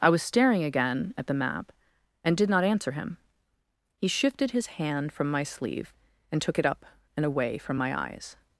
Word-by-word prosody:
I 165 - +10
was 170 -1 +4
staring 240 -7 +5
again 135 - 0
at - - -7
the 140 - 0
map, 135 -2 -2 0.5
and 165 +1 +4
did 210 +3 +3
not 185 -2 +5
answer 195 -8 +2
him. 170 - -7 0.8
He 195 - 0
shifted 275 +7 +2
his 240 -7 -3
hand 145 -1 -2
from 145 - -1
my 145 0 +1
sleeve 145 - -6 0.4
and - - 0
took - - -1
it - - +2
up - - 0 0.3
and 150 - +1
away 135 -5 0
from 135 -2 -3
my 130 0 -1
eyes. - - -7
155 Hz, 195 wpm, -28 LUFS, 140-205 Hz, 0.8 s, I